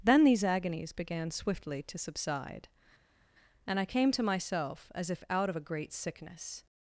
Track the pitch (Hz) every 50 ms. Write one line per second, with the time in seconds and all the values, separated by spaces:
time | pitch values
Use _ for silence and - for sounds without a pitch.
0 | - 220 254 302 311 277 247 208 202 190 180 190 180 180 165 160 160 160 - -
1 | 170 - 170 165 165 165 - - - 208 - - - 151 143 139 147 - - 170
2 | - - 147 - - 160 147 139 127 - - - - _ _ _ _ _ _ _
3 | _ _ _ _ _ _ _ _ _ _ _ _ _ - 190 196 190 - - 254
4 | 262 269 262 - 233 208 190 185 - - 190 170 147 139 143 - - - - -
5 | 175 165 180 - - - 185 185 196 196 170 165 151 - 165 156 151 - - -
6 | - 170 160 - 156 156 170 160 - - - - _ _ _ _